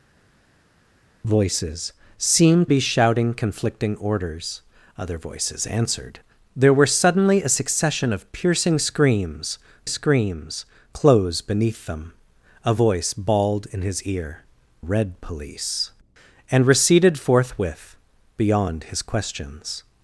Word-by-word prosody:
Voices 90 Hz, -5 st, -1 dB, 0.3 s
seemed 170 Hz, +1 st, +5 dB
be 140 Hz, -4 st, +3 dB
shouting 120 Hz, -2 st, +2 dB
conflicting 110 Hz, -1 st, -4 dB
orders, 90 Hz, -6 st, -6 dB, 0.3 s
other 90 Hz, -3 st, -8 dB
voices -, -, -5 dB
answered. 115 Hz, +2 st, -4 dB, 0.4 s
There 135 Hz, +1 st, +6 dB
were 145 Hz, +1 st, +6 dB
suddenly 190 Hz, +7 st, +4 dB
a 135 Hz, -, -1 dB
succession 135 Hz, -1 st, +1 dB
of 95 Hz, -, -8 dB
piercing 175 Hz, -3 st, +1 dB
screams 105 Hz, -, 0 dB, 0.3 s
screams 100 Hz, -, -2 dB, 0.3 s
close 95 Hz, -, +3 dB
beneath 110 Hz, +2 st, -3 dB
them. 80 Hz, +1 st, -11 dB, 0.5 s
A 115 Hz, -, +2 dB
voice 110 Hz, -7 st, +1 dB
bawled 105 Hz, -1 st, -1 dB
in 100 Hz, -4 st, -8 dB
his 95 Hz, -2 st, -4 dB
ear, 90 Hz, -6 st, -8 dB, 0.4 s
"Red 95 Hz, +2 st, -3 dB
police," 75 Hz, -5 st, -6 dB, 0.6 s
and 130 Hz, 0 st, +4 dB
receded 150 Hz, +5 st, +6 dB
forthwith 125 Hz, -, -1 dB, 0.4 s
beyond 100 Hz, -7 st, -1 dB
his -, -, -5 dB
questions. 70 Hz, +2 st, -7 dB
110 Hz, 105 wpm, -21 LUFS, 90-135 Hz, 0.6 s, There